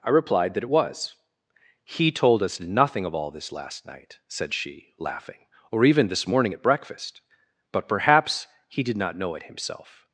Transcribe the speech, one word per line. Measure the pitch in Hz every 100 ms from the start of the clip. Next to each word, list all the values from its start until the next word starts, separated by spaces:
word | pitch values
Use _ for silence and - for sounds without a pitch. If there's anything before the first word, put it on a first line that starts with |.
I | 113
replied | 151 156 95 92
that | 95
it | 120
was. | 151 135 - - _ _ _ _ _ _ _
"He | _ - 160
told | 156 127 113
us | 95 -
nothing | 85 104 139 107
of | 92
all | 80 73
this | 76 -
last | 73 69 -
night," | - 67 64 - _
said | - 73
she, | - 73 71 _ _
laughing, | 76 73 - - _ _ _
"or | 113
even | 131 151 104
this | 92 90
morning | 123 113
at | 82
breakfast; | 120 143 - - - - _ _ _ _ _
but | 98 -
perhaps | 101 147 151 151 - - _ _
he | -
did | 123 104
not | 92 82
know | 92
it | 78
himself. | - - - - - _ _